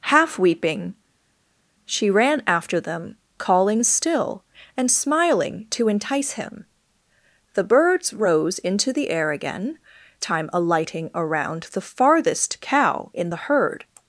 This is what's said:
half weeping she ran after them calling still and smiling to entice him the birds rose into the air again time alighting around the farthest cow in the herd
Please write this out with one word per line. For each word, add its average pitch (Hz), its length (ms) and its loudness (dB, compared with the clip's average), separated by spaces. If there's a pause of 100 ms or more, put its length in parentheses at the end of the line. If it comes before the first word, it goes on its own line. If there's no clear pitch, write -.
half 320 380 2
weeping 175 560 0 (880)
she - 260 0
ran 247 360 4
after 170 340 0
them 165 360 -8 (220)
calling 202 440 2
still - 600 -2 (320)
and 254 140 0
smiling 285 800 0
to 226 180 0
entice 277 440 -2
him - 340 -12 (880)
the 190 100 0
birds 330 480 4
rose 175 460 0
into 202 340 -2
the 285 180 -2
air 160 200 0
again 180 480 -6 (400)
time 160 340 -4
alighting 170 600 0
around 160 600 -4
the 190 80 -4
farthest - 800 2
cow - 520 0
in 175 160 -4
the 170 200 -8
herd 269 360 0 (240)